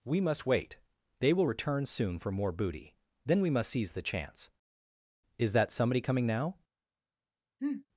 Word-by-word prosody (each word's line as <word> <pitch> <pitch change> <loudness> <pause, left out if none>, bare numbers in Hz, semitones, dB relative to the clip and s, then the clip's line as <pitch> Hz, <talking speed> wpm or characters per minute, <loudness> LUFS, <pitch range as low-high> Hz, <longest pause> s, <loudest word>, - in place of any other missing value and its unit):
"We 155 +9 0
must 160 -6 0
wait. - - +1 0.4
They 135 +3 +5
will 180 +1 +4
return 140 +2 -1
soon 100 -10 -1
for 100 - -5
more 100 -1 -2
booty. 85 -3 -6 0.3
Then 170 +6 +4
we 185 - +2
must 120 -6 +3
seize 110 -9 +1
the - - -7
chance. - - -3 0.9
Is 115 -3 +1
that 110 -2 +4
somebody 125 +1 +3
coming 125 -1 0
now?" 150 +11 -1
125 Hz, 160 wpm, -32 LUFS, 110-150 Hz, 0.9 s, They